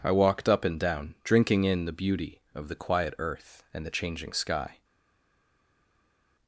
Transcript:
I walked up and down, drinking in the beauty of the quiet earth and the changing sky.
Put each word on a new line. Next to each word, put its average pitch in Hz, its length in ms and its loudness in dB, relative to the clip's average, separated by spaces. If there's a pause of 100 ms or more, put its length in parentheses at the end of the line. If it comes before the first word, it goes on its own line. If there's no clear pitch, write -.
I - 60 0
walked 95 400 4
up 104 160 4
and 82 140 -2
down, 78 340 -4 (120)
drinking 110 400 4
in 90 200 0
the 82 80 -6
beauty 95 460 -4 (160)
of 73 140 -10
the 80 80 -8
quiet 87 420 -2
earth - 460 -8 (100)
and 80 100 -8
the 80 60 -8
changing 82 420 -6
sky. - 460 -6 (1700)